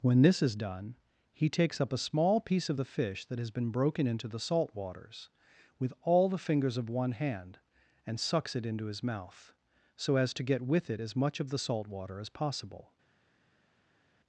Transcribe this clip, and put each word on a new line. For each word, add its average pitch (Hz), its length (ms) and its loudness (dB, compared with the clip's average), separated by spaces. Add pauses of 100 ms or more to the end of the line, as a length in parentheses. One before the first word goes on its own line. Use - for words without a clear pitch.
When 127 220 8
this 185 180 8
is 123 140 2
done, 104 400 -6 (360)
he - 160 0
takes 165 320 0
up 135 140 0
a 127 40 -2
small 180 440 0
piece 185 280 -2
of 139 100 -2
the 135 80 -2
fish 101 400 -4
that 123 120 -6
has 113 140 -4
been 120 180 -2
broken 135 380 2
into 113 220 -2
the 110 100 -8
salt 165 340 0
waters, 95 560 -10 (480)
with 127 140 -2 (120)
all 180 260 6
the 185 80 -2
fingers 135 400 0
of 117 100 -4
one 127 240 -2
hand, 101 460 -6 (480)
and 110 120 -4
sucks - 380 -2
it 117 100 -2
into 110 200 -4
his 104 180 -8
mouth, 104 480 -6 (460)
so 143 180 0
as 131 180 2
to 131 100 -6
get 123 180 2
with 147 280 0
it 110 120 -2
as 110 160 -6
much 139 240 0
of 139 100 -4
the 139 80 -2
salt 110 300 -2
water 95 320 -8
as 110 100 -10
possible. - 600 -6 (1400)